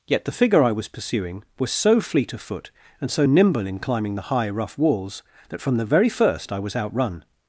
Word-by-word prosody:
Yet - - 0
the - - -4
figure 220 - +5
I 120 - +3
was 110 0 -5
pursuing 95 -3 -6 0.2
was 130 -2 -2
so 220 +2 +4
fleet 145 - -1
of - - -10
foot - - -10 0.3
and - - -5
so 150 - +2
nimble 145 - +5
in 95 0 -7
climbing 105 -4 -3
the 100 - -9
high 120 -6 0
rough 110 +2 -6
walls 100 -11 -1 0.3
that - - -10
from 130 -3 0
the 115 - -2
very 215 - +4
first 225 - 0
I 100 - -4
was 100 0 -7
outrun. 105 -5 -3
115 Hz, 225 wpm, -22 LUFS, 100-150 Hz, 0.3 s, figure